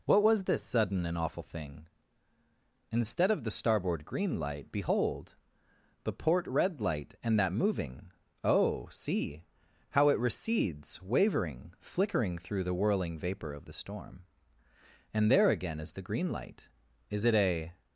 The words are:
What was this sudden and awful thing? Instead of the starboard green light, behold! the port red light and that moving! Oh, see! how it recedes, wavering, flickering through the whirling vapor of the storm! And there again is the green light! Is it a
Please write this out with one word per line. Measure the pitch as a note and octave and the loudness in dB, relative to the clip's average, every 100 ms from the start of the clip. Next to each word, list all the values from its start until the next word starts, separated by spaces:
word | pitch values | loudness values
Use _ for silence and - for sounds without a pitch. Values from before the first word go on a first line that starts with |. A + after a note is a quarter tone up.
What | - G3 | 4 4
was | G#3 A3 | 6 2
this | F#3 - | 2 0
sudden | - B2 G2+ F#2+ | 2 2 2 0
and | E2+ E2+ | 0 0
awful | E2 - | -2 -4
thing? | - D#2+ D2 D2 D#2+ _ _ _ _ _ _ _ _ _ _ | -8 -8 -8 -12 -18 _ _ _ _ _ _ _ _ _ _
Instead | A#2 A2+ - F#3+ | 0 0 2 2
of | G3 | 2
the | A2+ | 0
starboard | - A#2+ G#2+ F2+ E2 | -2 2 2 2 -2
green | D#2 C3+ G3 G#2 | -4 -4 -2 0
light, | D2 D2 - | -2 -4 -6
behold! | G#2 G2 G#3 A#2+ C#2+ D#2+ - _ _ _ _ _ _ | -4 0 2 0 -2 -10 -20 _ _ _ _ _ _
the | - | -6
port | - - F3 - | -2 0 0 2
red | C3 F#3 D3+ | 2 0 0
light | G2 D2+ C#2 - | -2 -2 -6 -6
and | A2 A2 | 2 2
that | F#2 | 2
moving! | G2 G3 C#3 C#2+ C2 F2+ _ _ _ | 2 0 0 -6 -8 -16 _ _ _
Oh, | G2+ E3 D#3 C#2+ - | 2 2 2 0 -6
see! | - - G3+ A2+ D2+ - _ _ _ _ | -6 -2 -2 -4 -8 -16 _ _ _ _
how | C#3+ D3 | 4 4
it | A2+ | 4
recedes, | A#2+ - - A#3 G#2+ D2+ D2 - | 2 0 0 0 0 -2 -8 -8
wavering, | F2+ B2+ G#3 D3+ E2+ B1+ E2+ - | 0 2 2 2 -2 -6 -14 -18
flickering | - - G#3 D#3+ G2 E2+ | -8 -2 0 0 0 -2
through | - G2+ | -2 -2
the | F2+ | 0
whirling | F2+ G#2 G2+ E2+ | 0 2 2 0
vapor | E2 F2+ G2 D#2 | -4 -4 -4 -6
of | D2 | -8
the | D#2+ | -10
storm! | - - G#2 A1+ F2 F2 _ _ _ _ _ - - _ | -12 -10 -10 -10 -16 -20 _ _ _ _ _ -20 -20 _
And | G#2+ G#2+ | 0 4
there | D3 G#3 | 6 4
again | F#2+ E2+ D#2 | 2 -2 -4
is | D#2 | -6
the | - | -8
green | F#2 A2+ F3+ | -4 -4 -2
light! | - - - - _ _ _ _ | -4 -8 -16 -20 _ _ _ _
Is | G#2+ | 0
it | A#2 | 4
a | G#2+ F#2+ E2+ D#2+ - _ | 4 4 0 -4 -12 _